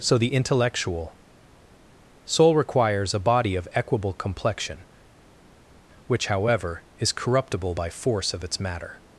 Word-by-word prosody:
So 130 Hz, -, +4 dB
the 120 Hz, +3 st, +1 dB
intellectual 120 Hz, -, 0 dB, 1.1 s
soul 160 Hz, 0 st, +6 dB
requires 110 Hz, -10 st, +2 dB
a 105 Hz, -, 0 dB
body 115 Hz, -1 st, +2 dB
of 90 Hz, -2 st, -5 dB
equable 115 Hz, -5 st, -1 dB
complexion, 95 Hz, -1 st, -4 dB, 1.2 s
which, -, -, 0 dB
however, 100 Hz, -4 st, 0 dB
is -, -, +2 dB
corruptible 120 Hz, -9 st, -1 dB
by 85 Hz, -1 st, -4 dB
force 100 Hz, 0 st, -1 dB
of 90 Hz, -2 st, -10 dB
its 90 Hz, -, -3 dB
matter. 85 Hz, -3 st, -8 dB
100 Hz, 125 wpm, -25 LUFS, 90-125 Hz, 1.2 s, soul